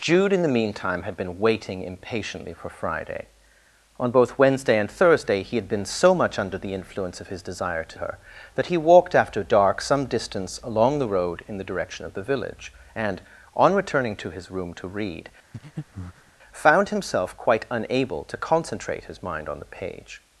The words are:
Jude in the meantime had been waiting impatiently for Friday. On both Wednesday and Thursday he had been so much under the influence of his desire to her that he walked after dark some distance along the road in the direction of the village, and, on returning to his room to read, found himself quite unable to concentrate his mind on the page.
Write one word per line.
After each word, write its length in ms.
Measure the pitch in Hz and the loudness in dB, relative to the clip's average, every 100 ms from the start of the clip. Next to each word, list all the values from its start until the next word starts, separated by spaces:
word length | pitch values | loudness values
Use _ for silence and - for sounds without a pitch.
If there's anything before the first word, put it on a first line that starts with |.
Jude 320 | - 175 196 | 4 4 4
in 80 | 190 | 2
the 160 | 165 120 | 2 2
meantime 460 | 110 101 95 90 | 0 -2 -4 -4
had 120 | 98 | -6
been 220 | 87 92 90 | -8 -8 0
waiting 460 | 110 110 - 92 | 2 2 -4 -8
impatiently 720 | 90 92 - 117 98 90 - | -8 -12 -8 -6 -6 -10 -12
for 160 | 82 82 | -12 -14
Friday. 560 | - 95 80 80 - - _ _ _ _ _ _ - | -6 -4 -4 -6 -10 -12 _ _ _ _ _ _ -4
On 100 | 127 | 4
both 300 | 127 120 - | 6 4 6
Wednesday 400 | 135 131 - 110 | 4 6 2 2
and 100 | 104 | 2
Thursday 540 | - 175 147 - 98 | 4 6 6 4 0
he 140 | - 120 | 0 -4
had 120 | 98 | -2
been 160 | 107 | -4
so 300 | 95 - 180 | -4 4 6
much 240 | 180 113 - | 6 2 0
under 180 | 98 92 | -4 -4
the 160 | 101 | -6
influence 480 | 95 87 - 92 - | -6 -8 -8 -8 -8
of 60 | - | -12
his 160 | 92 | -10
desire 400 | - 90 92 82 | -10 -6 -4 -4
to 160 | 80 | -8
her 260 | - - - - - - | -10 -10 -10 -18 -20 -8
that 120 | - - | -4 0
he 100 | 175 | 0
walked 380 | 156 180 175 | 8 8 8
after 260 | 139 110 110 | 2 2 -2
dark 400 | 95 107 98 98 | 2 4 4 2
some 260 | - 139 127 | 0 0 0
distance 540 | 117 - 104 92 - | -4 -4 -8 -8 -10
along 340 | 127 110 120 147 | -4 2 2 2
the 100 | 120 | 0
road 360 | 95 87 85 - | 0 -2 -4 -10
in 100 | 101 | -10
the 120 | 92 | -6
direction 360 | 90 80 - 80 | -6 -6 -8 -10
of 80 | |
the 100 | 98 | -8
village, 500 | 101 135 87 - - - - 110 | -4 -4 -4 -10 -20 -20 -14 -6
and, 260 | 107 92 - - - - | -4 -4 -12 -20 -10 4
on 200 | 147 196 | 6 6
returning 400 | 202 143 120 101 | 0 -2 -2 -6
to 160 | 101 | -8
his 180 | 92 87 | -10 -10
room 240 | 92 87 | -8 -8
to 140 | 85 90 | -10 -10
read, 420 | 101 104 82 - _ _ - 151 - - 98 90 - _ _ - | -6 -6 -8 -14 _ _ -18 -14 -14 -12 -14 -14 -16 _ _ -20
found 380 | - 151 160 202 | 2 4 4 2
himself 460 | 208 - 104 90 | -4 -4 -4 -4
quite 300 | - - 110 - | -2 0 0 0
unable 520 | 120 - 131 127 78 | -6 -2 -2 -2 -4
to 120 | - - | -8 -10
concentrate 680 | - 160 156 107 - - | -2 -2 -2 -8 -8 -8
his 180 | - 82 | -10 -12
mind 260 | 92 78 76 | -8 -8 -8
on 80 | 73 | -10
the 160 | - | -12
page. 480 | - 90 - - - _ _ | -12 -12 -12 -18 -20 _ _